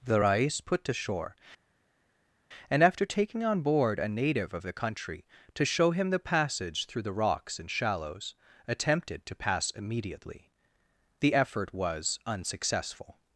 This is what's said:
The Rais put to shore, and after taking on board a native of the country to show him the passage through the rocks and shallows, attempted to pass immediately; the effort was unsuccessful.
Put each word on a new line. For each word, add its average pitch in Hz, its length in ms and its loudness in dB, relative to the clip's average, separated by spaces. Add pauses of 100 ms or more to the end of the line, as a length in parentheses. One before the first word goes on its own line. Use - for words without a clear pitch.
The 110 160 4
Rais 104 440 2
put - 240 -4
to - 80 -2
shore, - 440 -4 (1300)
and 147 140 6
after 185 200 4
taking 214 400 -2
on 214 180 0
board 139 360 4
a 104 100 0
native 113 460 0
of 87 80 -6
the 90 120 -8
country - 500 -6 (320)
to 147 100 4
show 170 240 4
him 185 220 0
the 185 80 0
passage 139 680 0
through - 160 -6
the 101 100 -4
rocks 98 460 0
and - 120 -12
shallows, 92 680 -4 (320)
attempted 147 580 0
to - 100 -10
pass 92 360 -2
immediately; 104 800 -8 (680)
the 143 140 4
effort 117 420 0
was 85 520 -2
unsuccessful. - 920 -6 (180)